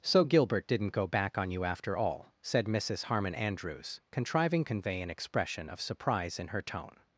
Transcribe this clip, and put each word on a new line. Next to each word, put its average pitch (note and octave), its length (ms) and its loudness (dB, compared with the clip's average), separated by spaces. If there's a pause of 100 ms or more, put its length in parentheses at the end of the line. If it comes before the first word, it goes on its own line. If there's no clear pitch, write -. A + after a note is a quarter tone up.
"So F#3 200 6
Gilbert C3 420 4
didn't G#2 320 0
go G2+ 80 2
back G2 320 0
on F#2 140 0
you F2+ 120 -2
after F2+ 320 -2
all," F2+ 460 -2
said A2+ 260 0
Missus G#2+ 360 -2
Harmon G2+ 320 0
Andrews, F#2+ 720 -6
contriving D#3+ 560 0
convey G2 380 -2
an F2+ 100 -6
expression - 600 -4
of - 140 -10
surprise F#2+ 580 -2
in A2 80 -6
her G2+ 140 -4
tone. - 340 -10 (220)